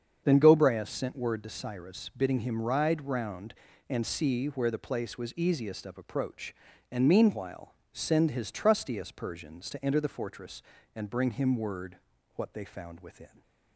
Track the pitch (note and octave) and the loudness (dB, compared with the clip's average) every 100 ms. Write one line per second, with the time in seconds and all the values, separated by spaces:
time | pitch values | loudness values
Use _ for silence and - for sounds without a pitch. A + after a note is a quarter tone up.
0 | _ _ C#3 C#3 D#3 D#3 C#3+ A2+ G#2 - | _ _ 4 8 10 8 6 2 -4 -6
1 | B2+ C3+ A#2+ A2 G#2+ - A#2+ G2 F2 F2+ | -6 -4 -4 -4 -6 -10 -10 -10 -12 -14
2 | - A#2+ C3+ C3 A#2 A2+ A2+ C3+ D#3 E3 | -16 -2 0 0 -2 -2 0 0 0 -2
3 | C#3 B2+ A2 F2+ G2+ - - _ _ B2 | -2 -4 -4 -8 -12 -16 -20 _ _ -4
4 | A2 - D3 B2 C#3+ C3+ A#2 A2 - A#2+ | -2 -2 0 0 -2 -2 -2 -2 -4 -4
5 | A#2 - A#2+ - E3+ D#3 A2 F#2 G2 F#2 | -4 -8 -8 -2 0 0 -4 -8 -12 -14
6 | - D3 G#2 - - - - - _ B2 | -6 -4 -4 -8 -16 -16 -20 -20 _ 2
7 | C3 G3 A3+ A2 F#2 F2+ - _ _ - | 6 8 6 4 -10 -12 -18 _ _ -12
8 | - D#3 D#3+ B2 G#2+ - G#3+ G#3+ - A2 | 0 4 4 0 -6 0 2 2 0 -6
9 | E2+ - G#2 E2+ D#2 E2 - C#3 C#3 D3 | -8 -8 -8 -8 -12 -14 -12 -4 0 0
10 | D3 - G2+ - F#2+ - _ - _ A2+ | 0 -6 -8 -8 -16 -16 _ -20 _ -10
11 | G#2 A#2+ B2+ G#2+ C3 B2 G#2+ F#2 F#2 F#2 | -4 0 0 0 0 0 -2 -6 -10 -14
12 | _ _ _ - G#2 A2 G2+ - E2+ E2+ | _ _ _ -10 -8 -8 -10 -10 -12 -14
13 | F2+ - - - _ _ _ | -16 -18 -20 -20 _ _ _